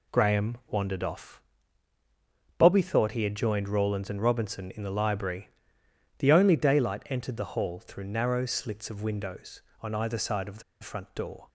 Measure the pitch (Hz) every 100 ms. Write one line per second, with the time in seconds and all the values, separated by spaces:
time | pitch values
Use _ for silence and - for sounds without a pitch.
0 | _ - 104 104 107 120 _ 101 98 95
1 | 90 80 - - _ _ _ _ _ _
2 | _ _ _ _ _ _ 170 190 180 135
3 | 107 120 104 104 113 104 101 104 101 98
4 | 101 101 113 120 107 - 92 101 101 98
5 | 107 101 95 90 - _ _ _ _ _
6 | _ _ 135 165 202 165 143 147 113 104
7 | - 127 - 113 101 - 98 90 - -
8 | 98 110 123 123 127 - - 107 - 104
9 | 107 104 98 90 - - _ _ 110 107
10 | 113 113 - 104 95 104 - _ - 101
11 | - - 87 82 -